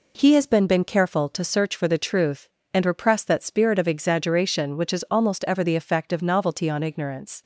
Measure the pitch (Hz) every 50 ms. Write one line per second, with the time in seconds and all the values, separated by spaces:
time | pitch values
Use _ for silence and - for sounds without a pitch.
0 | _ _ _ - - 277 294 294 269 _ 240 208 196 170 185 180 180 - - 202
1 | 185 - - 160 147 143 - - 175 - - 208 202 190 - - 185 165 165 156
2 | - - - 190 170 147 143 - - _ _ _ _ _ - 190 180 180 175 -
3 | - 226 220 214 - - 165 - - - _ 208 220 226 214 190 170 170 160 151
4 | - 175 170 165 - 170 165 175 185 190 - - 147 143 143 151 170 - 190 175
5 | - _ 185 226 226 214 185 - - - 185 190 175 170 165 165 - - 180 160
6 | - _ 180 156 175 175 180 196 196 180 156 - 175 156 151 147 160 160 151 -
7 | 147 139 135 135 - - - - _